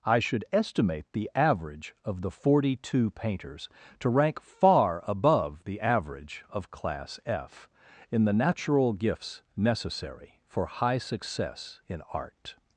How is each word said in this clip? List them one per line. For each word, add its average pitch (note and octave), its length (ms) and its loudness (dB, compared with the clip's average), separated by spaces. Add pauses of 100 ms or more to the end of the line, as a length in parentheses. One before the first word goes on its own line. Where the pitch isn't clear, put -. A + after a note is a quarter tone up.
I A2+ 140 4
should A2+ 340 0
estimate G2+ 600 2
the G#2+ 240 -2
average E2 580 0 (120)
of F#2 160 -4
the F#2 80 -2
forty C#3 480 2
two A#2+ 320 0
painters F#2 580 -8 (320)
to - 80 -2
rank C#3+ 320 2
far A2+ 680 4
above G2 600 0
the G2+ 160 -8
average D2+ 680 -2
of G2 200 -8
class C#2+ 560 -8
F, E2+ 420 -8 (420)
in A2+ 140 2
the G#2 100 4
natural C3+ 600 2
gifts F#2+ 480 -4 (140)
necessary G2 920 -2
for - 200 -2
high B2 320 0
success - 920 -8
in E2+ 140 -8 (100)
art. - 420 -10 (240)